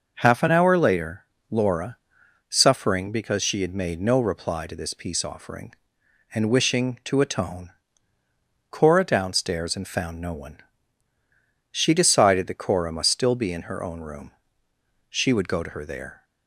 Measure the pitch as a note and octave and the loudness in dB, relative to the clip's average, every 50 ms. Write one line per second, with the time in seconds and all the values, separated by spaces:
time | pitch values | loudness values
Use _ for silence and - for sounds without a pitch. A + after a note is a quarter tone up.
0 | _ _ _ - - A#2+ A#2+ - - D#3+ E3 E3+ F3+ F#3 F#3 F3+ D#3 A2+ F#2+ E2+ | _ _ _ 2 4 4 4 4 2 2 4 4 4 4 4 4 4 2 2 2
1 | D#2+ D#2+ F2 - _ _ _ _ _ _ A2 A2+ G#2 G2+ F2 E2 E2+ B2 - _ | -2 -6 -10 -14 _ _ _ _ _ _ -2 0 2 2 0 0 -4 -6 -10 _
2 | _ _ _ _ _ _ _ _ _ _ - - - C#3 C3 - - A2 F#2+ F#2 | _ _ _ _ _ _ _ _ _ _ 0 4 4 4 4 4 0 0 0 0
3 | F#2 G2+ G#2+ A#2 G2 - G#2 G2+ - - - G2+ F#2 E2+ F2+ G2 F#2 E2+ E2+ E2 | -2 -4 -6 -6 -2 -2 -2 0 0 -2 -2 -2 -4 -4 -4 -4 -4 -4 -4 -2
4 | F#2+ A2+ B2 C3 A#2+ G2+ F2 - - - E2+ D#2+ D#2+ E2 E2 E2 E2 D#2 - _ | 0 2 2 2 2 0 -4 -2 -4 -6 -4 -4 -6 -10 -10 -10 -8 -10 -10 _
5 | - F#2+ E2 - - D#2+ D#2+ F2 - - E2+ F2 - - - _ _ _ _ _ | -8 -6 -4 -4 -6 -6 -10 -12 -14 -14 -14 -14 -14 -16 -20 _ _ _ _ _
6 | _ _ _ _ _ _ - A2+ A2 G#2+ A#2+ C3 - - - B2 B2+ B2+ B2 _ | _ _ _ _ _ _ -2 0 2 4 4 4 4 2 0 0 0 -2 -4 _
7 | _ - - C3+ C#3 - - - F2+ D2 F2 F2+ F2 - _ _ _ _ _ _ | _ -2 0 0 0 0 0 -4 -4 -4 -8 -14 -14 -18 _ _ _ _ _ _
8 | _ _ _ _ _ _ _ _ _ _ _ _ _ _ - - D#3 D#3 E3 F#3 | _ _ _ _ _ _ _ _ _ _ _ _ _ _ 0 4 6 6 6 4
9 | F#3+ - C3 G2+ F#2+ F#2+ F2+ - - - F2 E2 E2+ E2 - G2 F2+ - - - | 2 2 0 0 0 0 -2 -2 -2 -2 -2 -2 -2 -4 -4 -6 -6 -6 -6 -6
10 | F2 E2 E2 E2 E2+ E2+ E2+ D2 C2+ C#2 D2 - - _ _ _ _ _ _ _ | -6 -4 -8 -8 -6 -6 -6 -8 -10 -14 -18 -20 -20 _ _ _ _ _ _ _
11 | _ _ _ _ _ _ _ _ _ _ _ _ _ _ - - - - D#3+ F3 | _ _ _ _ _ _ _ _ _ _ _ _ _ _ -4 -2 2 2 4 4
12 | F3 - - - A2 G2+ F#2+ F#2 F2+ F2+ F#2+ - - - G#2 F2+ E2+ E2 E2 D#2+ | 4 4 6 6 6 6 6 4 0 -4 -8 -8 -2 0 0 0 0 -2 -4 -2
13 | D#2 - - - C3 B2 B2 B2 A#2+ F2+ F2 E2+ F2 - F#2+ - - F#2 E2 E2 | 0 0 0 2 2 0 2 0 -2 -4 -4 -6 -8 -10 -8 -8 -8 -8 -8 -10
14 | D#2+ D2+ D2 C#2+ C#2 C2+ _ _ _ _ _ _ _ _ _ _ _ _ _ _ | -10 -12 -12 -12 -14 -18 _ _ _ _ _ _ _ _ _ _ _ _ _ _
15 | _ _ - - - C#3 B2+ G#2 F2+ - - E2+ E2 E2 - D#2+ D2 D2+ C#2+ B1+ | _ _ -6 -2 2 2 2 2 0 0 -2 -4 -4 -6 -10 -10 -10 -8 -10 -10
16 | C2 C#2 - - _ _ _ _ _ | -10 -12 -14 -20 _ _ _ _ _